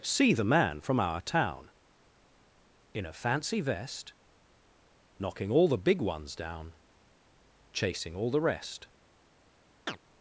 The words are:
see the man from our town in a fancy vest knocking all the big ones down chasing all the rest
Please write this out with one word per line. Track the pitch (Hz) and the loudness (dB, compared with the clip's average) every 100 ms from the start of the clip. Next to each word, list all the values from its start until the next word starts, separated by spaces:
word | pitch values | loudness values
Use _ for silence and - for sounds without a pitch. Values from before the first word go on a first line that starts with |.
see | - - 269 | -2 4 6
the | 147 | 6
man | 104 156 104 76 | 6 4 4 0
from | - 131 | 0 2
our | 90 82 | 2 -2
town | - 170 110 65 - _ _ _ _ _ _ _ _ _ _ _ _ | 0 0 0 -4 -14 _ _ _ _ _ _ _ _ _ _ _ _
in | 110 | -8
a | 85 | -8
fancy | - 120 139 - 226 | -4 0 0 0 -2
vest | 139 92 131 - - - _ _ _ _ _ _ _ _ _ - | -2 -4 -6 -12 -14 -20 _ _ _ _ _ _ _ _ _ -8
knocking | 95 - 98 | -8 -4 2
all | 135 180 | 4 4
the | 120 | 4
big | 95 185 | 2 2
ones | 104 78 73 | 0 -2 -8
down | - 82 85 80 - _ _ _ _ _ _ _ _ _ | -8 -8 -8 -10 -16 _ _ _ _ _ _ _ _ _
chasing | - 101 85 82 | -4 -2 -4 -8
all | 85 120 | -4 -2
the | 147 | 0
rest | 156 82 - - - _ _ _ _ _ _ _ _ _ - - _ _ | 0 -2 -8 -14 -16 _ _ _ _ _ _ _ _ _ -10 -10 _ _